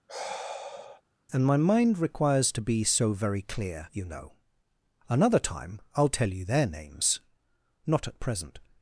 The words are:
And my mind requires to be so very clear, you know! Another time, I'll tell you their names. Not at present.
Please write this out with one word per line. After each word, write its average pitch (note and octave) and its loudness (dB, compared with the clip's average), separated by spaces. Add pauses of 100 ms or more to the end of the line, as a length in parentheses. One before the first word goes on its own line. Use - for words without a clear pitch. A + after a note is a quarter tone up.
(1300)
And C3 2
my C#3 4
mind G#3+ 4
requires D3 2
to - -2
be A2 0
so G#2+ 2
very G2+ -2
clear, F2 -6
you F#2+ -6
know! C#2 -12 (760)
Another G3 4
time, F2 -4 (140)
I'll D3 4
tell B2+ 0
you F#2+ -6
their B2+ 2
names. D#2 -4 (680)
Not D#3 2
at - -14
present. F2+ -6 (220)